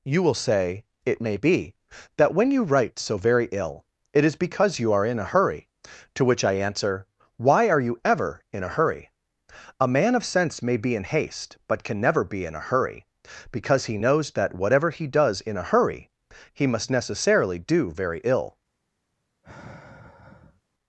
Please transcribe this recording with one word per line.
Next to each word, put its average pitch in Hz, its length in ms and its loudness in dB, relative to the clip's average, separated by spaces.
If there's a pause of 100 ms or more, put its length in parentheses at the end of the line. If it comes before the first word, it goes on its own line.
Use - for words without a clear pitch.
You 156 200 0
will 151 100 4
say, 98 500 0 (220)
it - 160 0
may 110 160 -2
be, 110 380 0 (420)
that 147 160 4
when 214 160 2
you 269 140 0
write 135 340 0
so 107 220 -4
very 117 320 2
ill, 85 340 -6 (280)
it 147 120 4
is 156 100 2
because 180 440 0
you 113 120 0
are 101 140 2
in 117 140 -2
a 92 100 -6
hurry, - 400 0 (460)
to 139 100 2
which 123 180 2
I 101 100 2
answer, 98 520 -2 (320)
Why 165 320 4
are 160 100 4
you 120 240 -2
ever 123 380 0 (100)
in 98 120 -6
a 90 100 -6
hurry? 104 380 -2 (680)
A 131 80 4
man 165 280 2
of 233 100 0
sense - 380 -2
may 123 140 0
be 117 180 -2
in 98 80 -4
haste, - 640 -6
but 110 160 -2
can 104 180 -6
never 139 220 2
be 95 220 -6
in 80 100 -10
a 76 120 -10
hurry, 95 380 -2 (460)
because 123 340 0
he 107 140 -6
knows 135 340 0
that 98 240 -2
whatever 131 340 2
he 156 160 -8
does 127 360 0
in 104 160 -6
a 90 120 -8
hurry, 143 400 0 (440)
he 143 120 0
must 117 240 -2
necessarily 120 680 0
do 113 340 -2
very 82 320 -6
ill. 107 340 -2 (2250)